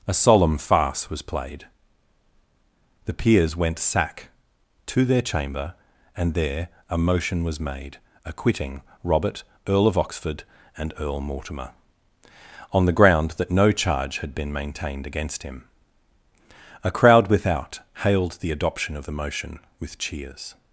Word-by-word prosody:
A 100 Hz, -, -1 dB
solemn 90 Hz, -10 st, +6 dB
farce -, -, +1 dB
was -, -, -6 dB
played. -, -, -8 dB, 1.4 s
The -, -, -5 dB
Peers 95 Hz, -9 st, +3 dB
went 85 Hz, -1 st, -1 dB
sack -, -, -1 dB, 0.6 s
to 130 Hz, -, +2 dB
their 130 Hz, -1 st, +3 dB
chamber, 75 Hz, -, -5 dB, 0.4 s
and 85 Hz, -2 st, -1 dB
there 80 Hz, +2 st, -3 dB, 0.2 s
a 85 Hz, -, -3 dB
motion 85 Hz, +1 st, 0 dB
was 80 Hz, -3 st, -4 dB
made 70 Hz, -2 st, -9 dB, 0.3 s
acquitting 70 Hz, 0 st, -3 dB, 0.2 s
Robert, 80 Hz, -3 st, 0 dB, 0.2 s
Earl 100 Hz, +2 st, +4 dB
of 110 Hz, -, +1 dB
Oxford -, -, -3 dB, 0.3 s
and 80 Hz, 0 st, -7 dB
Earl 70 Hz, -1 st, -5 dB
Mortimer,' 70 Hz, -1 st, -9 dB, 1.0 s
on 95 Hz, -1 st, +4 dB
the 90 Hz, -2 st, +1 dB
ground 80 Hz, -6 st, +7 dB
that 90 Hz, -, -3 dB
no 100 Hz, +3 st, +6 dB
charge 70 Hz, -9 st, -1 dB
had -, -, -9 dB
been 75 Hz, -2 st, -6 dB
maintained 70 Hz, -1 st, -7 dB
against 75 Hz, +1 st, -6 dB
him. 65 Hz, -2 st, -13 dB, 1.2 s
A -, -, -1 dB
crowd 115 Hz, -3 st, +8 dB
without 105 Hz, -1 st, 0 dB, 0.2 s
hailed 90 Hz, -3 st, 0 dB
the 85 Hz, -4 st, -4 dB
adoption 75 Hz, 0 st, -3 dB
of 70 Hz, -2 st, -11 dB
the -, -, -9 dB
motion 75 Hz, -1 st, -6 dB, 0.2 s
with -, -, -11 dB
cheers. 75 Hz, -4 st, -8 dB
80 Hz, 140 wpm, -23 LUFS, 75-95 Hz, 1.4 s, crowd